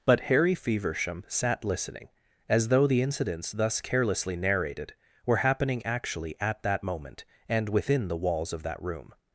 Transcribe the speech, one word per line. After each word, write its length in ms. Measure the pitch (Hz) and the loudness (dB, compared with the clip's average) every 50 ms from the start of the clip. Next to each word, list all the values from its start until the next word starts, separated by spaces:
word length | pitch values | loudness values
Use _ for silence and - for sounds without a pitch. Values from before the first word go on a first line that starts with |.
| _ | _
But 160 | - 123 120 | 4 4 4
Harry 340 | - - 131 135 165 180 185 | 4 2 4 4 4 4 0
Feversham 680 | - - 123 110 104 101 82 78 - - 87 85 87 - | 0 0 -2 0 0 0 -2 -2 -2 -4 -6 -6 -8 -10
sat 360 | - - - - 120 120 - - | -6 -4 -2 0 0 -2 0 0
listening 460 | 104 92 - - - 60 - - - _ _ _ _ _ _ _ | -2 -2 -2 -2 -8 -10 -14 -16 -16 _ _ _ _ _ _ _
as 220 | - 110 117 113 113 | 2 2 2 4 4
though 180 | 127 131 143 | 4 4 6
the 140 | 139 135 120 | 6 4 2
incidents 520 | 127 139 143 - 135 104 85 82 - - | 2 0 -2 -2 -2 -2 -2 -4 -8 -8
thus 300 | - 104 110 113 - - | -2 0 0 0 0 -4
carelessly 540 | - - - 127 123 107 92 - - 95 90 | -4 0 0 2 2 2 0 -2 -2 -4 -4
narrated 580 | 87 90 95 98 95 85 73 71 73 73 - - _ _ _ _ _ _ | 0 0 2 2 2 0 -2 -4 -8 -10 -10 -12 _ _ _ _ _ _
were 120 | - 120 | 2 2
happening 480 | 107 - 131 135 - 139 135 131 120 - | 4 4 0 2 2 0 -2 -2 -2 -4
actually 500 | 113 117 123 - - - 85 80 80 76 _ | -4 -4 -4 -6 -6 -6 -6 -6 -6 -6 _
at 240 | 101 107 107 _ - | -2 -2 -2 _ -2
that 220 | 101 98 95 - | -2 -2 0 -2
moment 420 | 95 90 80 71 65 - - - _ _ _ _ - | -4 -4 -4 -6 -12 -14 -16 -20 _ _ _ _ -2
and 200 | 117 113 107 107 | -2 0 0 2
within 380 | 101 - - - 143 135 107 | 2 2 4 4 0 2 2
the 100 | 87 85 | -2 -2
walls 360 | 82 87 90 85 80 82 - - | 0 0 0 0 0 -2 -4 -6
of 80 | 80 80 | -6 -6
that 180 | 80 76 - | -6 -6 -6
room. 340 | - 90 85 76 60 - - _ _ _ | -6 -6 -6 -8 -10 -16 -20 _ _ _